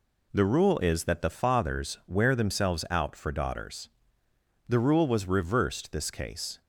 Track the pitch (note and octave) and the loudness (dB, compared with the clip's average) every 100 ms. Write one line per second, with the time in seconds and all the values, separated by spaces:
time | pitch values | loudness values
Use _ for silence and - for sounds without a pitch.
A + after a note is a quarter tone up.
0 | _ _ _ G2 G2 C#3+ G3 E3 F2+ E2 | _ _ _ 2 2 4 4 4 2 0
1 | - E2 D#2+ - B2 B2 D#2 C2+ C#2 - | -2 -2 -4 -2 0 2 0 -4 -6 -10
2 | - F2+ A#2+ B2+ G#2 - G2 E2+ - F2 | -4 0 2 2 0 0 0 -2 -2 -2
3 | D2 - - D2+ C2+ A#1 G1+ - - _ | -4 -4 -6 -2 -4 -4 -10 -14 -16 _
4 | _ _ _ _ _ _ - A#2+ B2+ D#3 | _ _ _ _ _ _ -2 2 4 4
5 | D#3 A2+ F#2 F#2+ F2 A#2+ E2 - - D#2 | 4 0 2 0 2 0 0 -4 -8 -6
6 | - - A#1+ - - - | -6 -8 -10 -8 -10 -10